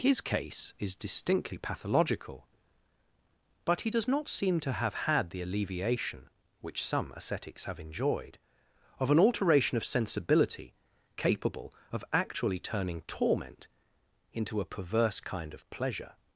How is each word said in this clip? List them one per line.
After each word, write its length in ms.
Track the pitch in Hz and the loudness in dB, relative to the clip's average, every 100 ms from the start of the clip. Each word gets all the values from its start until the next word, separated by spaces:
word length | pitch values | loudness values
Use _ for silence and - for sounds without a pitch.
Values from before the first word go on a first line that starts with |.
His 180 | 262 269 | 4 2
case 540 | - 98 73 - - - | 2 -2 0 -6 -6 -4
is 160 | 101 | -6
distinctly 600 | - 101 - - - - 90 | -4 -2 -2 2 0 0 -8
pathological, 880 | - 95 104 131 165 117 - 65 _ _ _ _ _ _ _ _ _ _ _ _ | -6 -6 0 2 2 -2 -4 -14 _ _ _ _ _ _ _ _ _ _ _ _
but 160 | - 170 | -2 0
he 100 | 220 | 2
does 180 | 233 233 | 0 2
not 220 | 277 294 | 0 0
seem 320 | - 196 175 | 0 2 2
to 120 | 143 | 0
have 200 | 95 110 | 0 -2
had 380 | - - 147 92 | -2 0 0 0
the 100 | 92 | -4
alleviation, 880 | 90 101 92 90 104 123 - - - _ _ _ | -2 -2 -2 -2 0 0 -4 -8 -18 _ _ _
which 240 | 82 - | -6 -2
some 300 | - 139 82 - | 0 0 -2 -4
ascetics 480 | - 98 - - | -2 -2 -6 -10
have 140 | - 87 | -8 -8
enjoyed, 580 | 80 80 139 95 65 - _ _ _ _ _ - | -8 -2 0 0 -6 -18 _ _ _ _ _ -4
of 100 | 127 | 4
an 100 | 147 | 6
alteration 560 | 214 - 185 147 - | 6 4 4 6 4
of 120 | 117 - | 0 2
sensibility 880 | 127 110 - 85 160 131 - 65 _ _ _ _ - | 0 2 0 4 4 4 0 -10 _ _ _ _ -2
capable 560 | - 104 - 65 65 - _ | 0 2 -2 -4 -12 -14 _
of 140 | 117 - | -8 0
actually 460 | 165 185 - 110 92 | 0 0 -2 0 0
turning 420 | - 107 92 85 - | -2 -2 -2 -4 -8
torment 600 | - 254 131 65 62 - _ _ _ _ _ _ | -2 2 2 -2 -14 -20 _ _ _ _ _ _
into 260 | - 110 104 | -6 -2 -2
a 60 | 92 | -4
perverse 520 | - 90 113 113 - | -6 0 2 2 0
kind 360 | - 92 80 | -4 -6 -6
of 120 | - - | -10 -14
pleasure. 460 | - 131 110 - - _ | -4 -4 -4 -10 -16 _